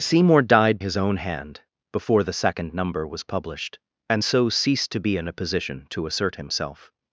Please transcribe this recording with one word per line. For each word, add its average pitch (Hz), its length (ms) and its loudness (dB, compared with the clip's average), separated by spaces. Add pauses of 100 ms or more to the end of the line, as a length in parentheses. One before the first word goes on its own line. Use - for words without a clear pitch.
Seymour 165 400 6
died 110 380 4
his 95 180 -4
own 98 200 0
hand 76 440 -8 (320)
before 104 300 2
the 90 100 -2
second 85 400 -2
number 85 340 -4
was 78 160 -12
published, 80 540 -8 (320)
and 107 160 0
so 123 240 2
ceased - 440 -2
to 110 80 -4
be 95 180 -2
in 82 100 -6
a 85 60 -8
position 82 560 -6
to 85 160 -6
assert 92 300 -4
himself. - 580 -8 (180)